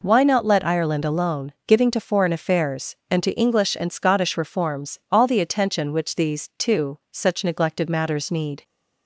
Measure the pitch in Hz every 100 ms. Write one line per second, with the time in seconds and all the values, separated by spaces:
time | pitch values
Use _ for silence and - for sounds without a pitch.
0 | 180 233 285 262 214 196 165 175 160 151
1 | 151 160 175 147 139 _ - 220 247 226
2 | - 208 180 165 - 180 147 135 - -
3 | _ 180 - - 233 220 196 - 175 -
4 | 185 196 180 - 156 185 165 143 143 -
5 | _ 208 247 233 170 - 196 - 147 156
6 | 156 - 160 151 - _ - 196 143 151
7 | _ - 185 - 180 160 160 - 160 165
8 | 160 147 - 165 151 143 _ _ _ _